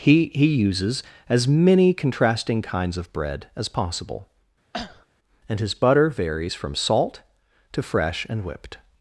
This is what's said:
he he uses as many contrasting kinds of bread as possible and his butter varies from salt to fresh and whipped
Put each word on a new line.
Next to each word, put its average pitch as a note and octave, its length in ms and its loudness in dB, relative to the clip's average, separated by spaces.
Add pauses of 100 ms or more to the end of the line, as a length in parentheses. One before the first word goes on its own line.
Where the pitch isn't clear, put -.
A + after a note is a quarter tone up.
he D#3+ 320 4
he C#3+ 140 2
uses G#2 560 0 (260)
as A#2+ 180 2
many F3+ 460 4
contrasting A#2 680 0
kinds F2+ 340 -4
of F2 160 -10
bread D2 420 -6
as - 140 -8
possible - 600 -6 (1200)
and A2 100 -4
his A2 140 -4
butter C#3 360 4
varies E2 460 -4
from C#2+ 180 -8
salt - 480 -2 (520)
to C#3 100 -4
fresh D#2+ 440 -2
and A2 160 -6
whipped - 340 -12 (220)